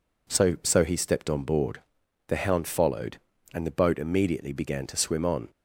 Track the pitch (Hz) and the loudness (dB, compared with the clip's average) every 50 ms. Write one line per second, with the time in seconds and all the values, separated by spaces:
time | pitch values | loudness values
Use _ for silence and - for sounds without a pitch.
0 | _ _ _ _ _ _ - - 98 90 80 - - - - 95 82 87 90 80 | _ _ _ _ _ _ 2 4 4 4 4 0 -2 2 4 4 4 4 0 -4
1 | - - - - - - 76 71 69 78 80 78 69 - - - _ _ _ _ | 0 0 -2 -2 0 -2 -4 -2 -2 0 0 0 0 0 -4 -12 _ _ _ _
2 | _ _ _ _ _ - - - - 101 92 85 80 - - - 85 73 64 55 | _ _ _ _ _ -6 -4 -2 0 0 0 0 0 -4 0 2 2 2 2 -2
3 | 60 - - - _ _ _ _ _ _ - 87 82 80 71 - 90 87 80 69 | -6 -8 -10 -12 _ _ _ _ _ _ -8 -6 -6 -4 2 4 4 4 4 0
4 | 76 80 87 95 98 90 80 - - 71 71 69 76 - 71 69 67 - - - | -2 0 2 2 2 2 0 -4 -6 -8 -6 -6 -4 -4 -4 -6 -6 -6 -4 -4
5 | - - 82 78 85 87 82 67 57 - _ _ | -2 -2 -2 -2 0 0 -2 -2 -6 -10 _ _